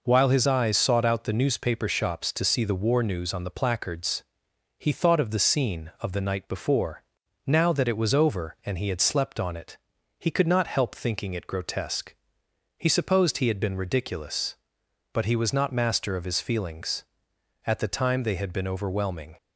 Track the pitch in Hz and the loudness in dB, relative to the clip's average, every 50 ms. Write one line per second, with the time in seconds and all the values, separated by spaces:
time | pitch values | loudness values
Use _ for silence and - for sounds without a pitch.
0 | _ 123 123 127 135 131 131 131 120 139 135 131 120 110 104 - - - 123 120 | _ 4 6 6 6 6 4 4 4 4 2 2 2 2 2 2 2 4 2 4
1 | 113 117 117 110 _ - 107 113 131 139 - - - 123 117 - 113 101 - - | 4 2 0 0 _ -2 0 2 2 0 0 0 0 -2 0 0 -2 -2 -2 -2
2 | 113 92 85 - - - - - 95 - - - 113 95 98 90 98 113 123 123 | -2 -2 -4 -4 -6 -6 -4 -2 -2 0 0 0 0 0 0 0 2 2 2 2
3 | 117 104 92 87 90 87 - 90 90 90 _ - 135 123 120 - - 92 85 85 | 2 0 0 -2 -2 -4 -4 -4 -6 -6 _ -2 0 0 0 -2 -4 -8 -8 -6
4 | - - - - _ _ _ _ _ _ _ _ _ _ _ _ - 151 139 - | -4 -6 -6 -6 _ _ _ _ _ _ _ _ _ _ _ _ -2 -2 -2 2
5 | - 170 170 156 127 107 110 104 - - - 151 139 110 90 82 78 80 - _ | 2 4 4 4 2 0 0 0 0 2 2 2 0 0 -2 -4 -8 -12 -10 _
6 | - 98 92 101 98 98 98 98 - _ - - - - 143 120 95 80 76 - | -6 -4 -2 -2 0 0 -2 -2 -4 _ -8 -4 0 2 2 2 2 -2 -6 -12
7 | _ _ _ _ _ _ _ _ _ 135 147 160 170 175 165 139 131 117 110 107 | _ _ _ _ _ _ _ _ _ 2 2 4 4 2 2 2 2 0 0 0
8 | 113 104 127 143 160 156 107 92 82 80 - _ _ 104 95 85 101 101 92 85 | 0 2 4 4 4 4 2 -2 -6 -6 -10 _ _ -6 -4 -2 -2 -2 0 0
9 | - - - 143 135 - - - 98 87 85 85 - - - _ _ _ _ _ | 0 0 2 0 -2 0 -2 -4 -4 -4 -4 -8 -10 -14 -20 _ _ _ _ _
10 | _ _ _ _ - 165 - - 175 160 180 185 170 - - 139 127 - - - | _ _ _ _ -4 0 2 2 4 4 4 2 2 0 2 0 0 0 -2 -4
11 | - 123 110 - - 95 90 87 - - - 92 87 - - 101 82 73 - - | -2 -2 -2 -2 -4 -4 -4 -6 -6 -4 -6 -4 -4 -4 -6 -6 -4 -4 -6 -8
12 | - - _ _ _ _ _ _ _ _ _ _ _ _ _ _ - 160 - - | -8 -12 _ _ _ _ _ _ _ _ _ _ _ _ _ _ 0 0 0 0
13 | - - 185 190 185 160 - - 131 117 107 98 107 101 95 95 95 90 - 131 | 2 2 4 4 4 2 2 0 0 0 2 0 0 -2 0 -2 -2 0 0 -2
14 | - - 98 80 76 73 - - - - - _ _ _ _ _ _ _ _ _ | 0 -2 -8 -8 -6 -6 -6 -6 -6 -6 -8 _ _ _ _ _ _ _ _ _
15 | _ _ _ 117 110 104 120 113 117 110 135 139 139 139 127 120 120 117 110 - | _ _ _ -2 0 0 0 2 0 0 0 0 -2 0 -2 0 0 0 0 -2
16 | - 104 95 90 87 90 87 - - - 117 110 95 85 80 80 - - - - | -2 -2 -4 -2 -4 -4 -4 -4 -2 -2 -2 -2 -2 -4 -8 -8 -6 -6 -6 -6
17 | - _ _ _ _ _ _ _ _ _ _ _ _ - 110 - - 101 - - | -8 _ _ _ _ _ _ _ _ _ _ _ _ -2 0 0 0 -4 -2 0
18 | 131 127 127 131 123 113 98 82 98 92 87 95 92 95 95 92 101 95 92 104 | 0 0 0 0 0 -2 -2 -2 -4 -4 -2 -2 -2 -2 -2 -2 -2 -2 0 0
19 | 101 98 90 82 76 78 82 - _ _ _ | -2 -2 -4 -6 -10 -12 -16 -20 _ _ _